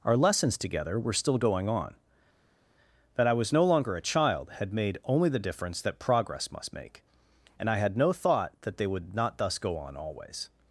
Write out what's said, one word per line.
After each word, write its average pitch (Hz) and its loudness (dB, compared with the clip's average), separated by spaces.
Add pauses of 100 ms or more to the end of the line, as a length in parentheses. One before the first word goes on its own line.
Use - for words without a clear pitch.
Our 117 4
lessons 160 4
together 87 -2
were 117 -2
still 131 2
going 101 2
on; 107 -2 (1200)
that 120 4
I 120 4
was 117 0
no 160 6
longer 139 2
a 85 -8
child 123 0 (100)
had 98 -4
made 104 -2
only 160 2
the 127 0
difference 90 -6
that - -4
progress 117 0
must - -12
make; - -16 (560)
and 104 -2
I 110 0
had 101 0
no 156 4
thought 139 0
that 104 -6
they 104 0
would 92 -4
not 113 -2
thus 98 -2
go 87 -4
on 69 -10
always. - -12 (220)